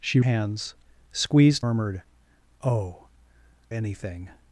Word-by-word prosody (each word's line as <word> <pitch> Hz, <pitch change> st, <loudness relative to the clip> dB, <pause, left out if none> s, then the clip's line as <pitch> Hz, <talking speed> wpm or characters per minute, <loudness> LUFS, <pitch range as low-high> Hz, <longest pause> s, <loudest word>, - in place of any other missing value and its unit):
She 135 Hz, -, +2 dB
hands, 110 Hz, -4 st, -1 dB, 0.4 s
squeezed 145 Hz, -3 st, +5 dB
murmured: 110 Hz, -6 st, -3 dB, 0.6 s
"Oh! 100 Hz, -9 st, -3 dB, 0.6 s
anything." 100 Hz, -5 st, -8 dB
110 Hz, 80 wpm, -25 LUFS, 95-120 Hz, 0.6 s, squeezed